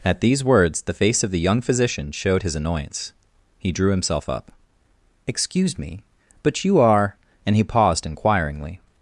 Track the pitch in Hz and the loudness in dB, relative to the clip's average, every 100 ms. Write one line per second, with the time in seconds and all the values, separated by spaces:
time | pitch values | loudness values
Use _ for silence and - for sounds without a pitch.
0 | 95 90 110 135 131 120 87 - - 87 | -2 0 2 2 4 4 4 0 -8 0
1 | 104 - 107 90 87 113 - 123 123 - | 0 0 -2 0 0 0 0 0 0 -2
2 | 73 - 98 92 92 78 78 82 71 - | -10 -4 0 0 -2 -4 -4 -4 -6 -12
3 | - _ _ _ _ _ 95 85 95 95 | -14 _ _ _ _ _ -6 0 0 0
4 | - 78 - 67 - _ _ _ _ _ | -2 -4 -4 -8 -10 _ _ _ _ _
5 | _ _ - - - 180 185 - 73 95 | _ _ -10 -6 -4 -2 -2 -4 -10 -12
6 | _ _ _ _ 151 - 185 190 113 104 | _ _ _ _ -2 0 0 4 6 4
7 | 101 - _ _ - 107 104 117 104 85 | 2 -4 _ _ 0 2 2 2 2 2
8 | 80 76 107 101 76 73 76 87 _ _ | -6 -2 0 0 -2 -6 -12 -14 _ _